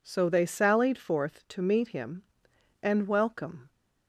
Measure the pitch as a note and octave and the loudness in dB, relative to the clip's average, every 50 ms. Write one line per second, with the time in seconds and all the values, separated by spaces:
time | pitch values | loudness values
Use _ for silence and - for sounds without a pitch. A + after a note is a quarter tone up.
0 | _ - - G3 F3+ E3+ F3 F3 F3 E3+ - - G#3+ G3+ G#3 A3+ B3 C4 B3+ - | _ -6 -2 0 0 2 4 2 2 0 0 0 2 4 4 4 4 2 0 -4
1 | - - E3+ D3 C#3 D#3 _ - _ _ - G3 F3+ F#3 G#3 A3+ A#3+ - - C#3+ | -2 -2 -2 0 0 -4 _ -14 _ _ -8 -4 0 0 2 0 0 -2 -6 -10
2 | A#2 A2+ D#3+ F#3 _ _ _ _ _ _ _ _ _ _ _ _ - G3+ G#3 G#3 | -8 -8 -12 -14 _ _ _ _ _ _ _ _ _ _ _ _ -2 0 0 0
3 | G#3 F#3+ G#3 G3+ A3 A3+ - - D3+ C#3 - C3 B2 - _ _ _ _ _ _ | 0 2 2 2 2 0 -2 -8 -10 -10 -10 -14 -20 -20 _ _ _ _ _ _
4 | _ | _